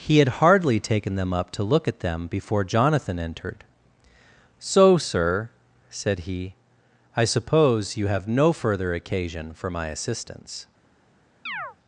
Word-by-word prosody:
He 155 Hz, -, +4 dB
had 145 Hz, -1 st, +4 dB
hardly 160 Hz, -, +6 dB
taken 105 Hz, -1 st, -2 dB
them 95 Hz, -1 st, -3 dB
up 90 Hz, 0 st, -3 dB
to 105 Hz, -, -5 dB
look 155 Hz, +9 st, +1 dB
at -, -, -4 dB
them 85 Hz, -1 st, -5 dB
before 100 Hz, +3 st, -3 dB
Jonathan 115 Hz, -, +1 dB
entered. 80 Hz, -1 st, -9 dB, 0.9 s
So, 190 Hz, -1 st, +6 dB
sir, 95 Hz, -, -1 dB, 0.4 s
said 100 Hz, -3 st, -3 dB
he, 95 Hz, +1 st, -9 dB, 0.6 s
I 115 Hz, -, +4 dB
suppose 115 Hz, -6 st, +2 dB
you 105 Hz, -, -2 dB
have 95 Hz, -3 st, -3 dB
no 145 Hz, +9 st, +3 dB
further 100 Hz, -, -2 dB
occasion 85 Hz, -3 st, -6 dB
for 95 Hz, +4 st, -8 dB
my 85 Hz, -2 st, -6 dB
assistance. 75 Hz, -, -8 dB
100 Hz, 135 wpm, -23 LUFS, 90-125 Hz, 0.9 s, hardly